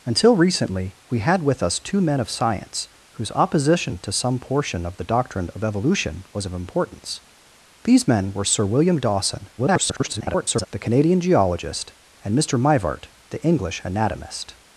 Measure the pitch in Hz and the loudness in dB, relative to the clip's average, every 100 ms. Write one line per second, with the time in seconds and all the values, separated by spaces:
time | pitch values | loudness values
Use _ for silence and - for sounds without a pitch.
0 | 127 113 233 220 180 - 120 95 95 - | -2 4 4 6 4 2 -2 -2 -6 -10
1 | _ 120 101 185 143 127 87 - - 202 | _ -2 0 2 2 0 0 -2 -2 0
2 | 170 139 117 - 117 101 - - - - | 2 0 -2 -2 -2 -2 -6 -10 -12 -16
3 | _ - 110 - 180 165 139 175 - 90 | _ -10 -4 0 2 2 2 2 0 -8
4 | - - 123 127 - 139 143 90 87 90 | -6 -2 -2 -2 -2 -2 -2 -4 -6 -8
5 | 87 113 123 101 87 92 107 104 123 196 | -2 -2 0 -4 -6 -4 -4 -2 0 0
6 | - 80 - 104 95 90 90 175 175 - | -2 -8 -8 -8 -6 -8 -4 -2 -4 -6
7 | - - - _ - - - _ - 127 | -14 -14 -16 _ -20 -20 -20 _ 4 4
8 | - 110 98 98 101 - 101 123 175 170 | 6 2 2 -2 -2 0 2 4 4 2
9 | 120 98 - - 101 - 131 185 - - | 2 0 -2 -6 -12 -2 0 2 0 -4
10 | - 107 - - - 117 104 107 - 120 | -4 -4 -4 -4 -2 -2 -2 -6 0 2
11 | 156 185 175 151 95 87 71 - - - | 4 2 4 4 4 0 -4 -8 -10 -16
12 | - - 101 120 156 127 139 143 85 64 | -20 -12 -2 0 2 2 2 2 0 -6
13 | - - _ - 156 160 87 - 90 95 | -12 -20 _ -4 0 2 0 -6 -4 -2
14 | 110 - 76 - - - _ | -2 -2 -10 -14 -14 -18 _